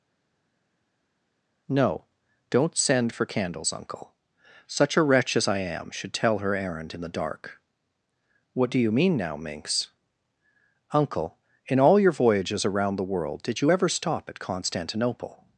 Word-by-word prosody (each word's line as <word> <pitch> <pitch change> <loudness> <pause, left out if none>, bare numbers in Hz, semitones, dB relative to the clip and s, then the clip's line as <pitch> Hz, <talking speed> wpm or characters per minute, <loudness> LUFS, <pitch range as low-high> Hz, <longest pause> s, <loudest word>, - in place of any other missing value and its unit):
"No; - - +1 0.5
don't 160 +2 +2
send 125 -4 +3
for - - -2
candles, - - -3
uncle! - - -13 0.5
Such 145 0 +1
a 170 - +7
wretch 130 -3 +4
as 115 -2 +3
I 100 -2 +1
am 90 -4 -6
should - - -9
tell 110 -3 +2
her 100 0 -2
errand 85 -5 -6
in 85 - -11
the 85 - -8
dark." - - -8 0.9
"What 125 -1 +1
do 130 - 0
you 115 -3 +2
mean 170 - +3
now, 85 - -4
minx?" 75 -1 -3 1.0
"Uncle, 150 -2 -1 0.3
in 130 0 +2
all 145 +9 +8
your 190 -3 +6
voyages 105 - +2
around 100 0 -1
the 95 -1 -4
world 95 -2 -4
did 120 -1 -4
you 150 +4 +5
ever 185 +1 +4
stop 155 - -2
at - - -14
Constantinople? 100 +5 -4
110 Hz, 150 wpm, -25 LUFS, 95-135 Hz, 1.0 s, all